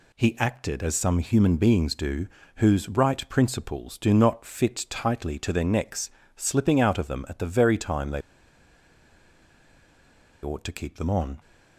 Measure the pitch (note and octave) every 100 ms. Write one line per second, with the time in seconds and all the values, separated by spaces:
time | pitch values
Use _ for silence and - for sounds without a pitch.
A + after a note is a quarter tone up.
0 | _ _ A#2 - A#2+ - - C#2 E2 -
1 | F#2+ F2 D#2+ A2+ G2 E2 G#2 G#2 D#2 -
2 | D2 C#2 G2 - - - A2 G2 - G#2
3 | C3+ C3 - - B2 - - C#2 A#1+ -
4 | A2 G#2 A#2 - - - A#2+ - - -
5 | A#2 A#2 E2+ C#2+ - E2+ E2+ G#2 - -
6 | - _ _ - - C#3 C#3 C#3+ A#2 F#2+
7 | D2 C2 C2 F2 F2 G2+ A#2 G#2+ - D#2
8 | C#2 C#2+ - _ _ _ _ _ _ _
9 | _ _ _ _ _ _ _ _ _ _
10 | _ _ _ _ D2 C#2+ - - D2 -
11 | E2 G2 C#2 C#2 _ _ _